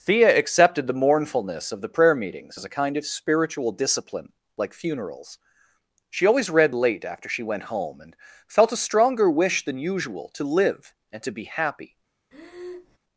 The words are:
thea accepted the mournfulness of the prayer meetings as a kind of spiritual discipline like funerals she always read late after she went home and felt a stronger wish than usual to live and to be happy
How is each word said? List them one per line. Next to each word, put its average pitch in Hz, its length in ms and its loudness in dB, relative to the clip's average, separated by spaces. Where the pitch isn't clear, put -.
thea 214 320 6
accepted 147 520 4
the 127 80 -2
mournfulness 131 760 0
of 101 100 -10
the 107 80 -8
prayer 165 260 4
meetings 78 420 -10
as 92 80 -16
a 95 60 -14
kind 143 260 -4
of 147 100 -4
spiritual 156 680 -2
discipline 101 580 -4
like 104 180 -4
funerals 110 680 -10
she 180 160 2
always 220 240 2
read 156 240 4
late 120 280 0
after 87 280 -12
she 123 120 -6
went 107 200 -6
home 78 400 -8
and 80 120 -20
felt 220 260 4
a 226 40 -6
stronger 220 540 2
wish 170 340 0
than 131 140 -6
usual 139 560 -6
to 147 100 -6
live 160 480 0
and 110 120 -16
to 127 80 -6
be 104 140 -12
happy - 520 -8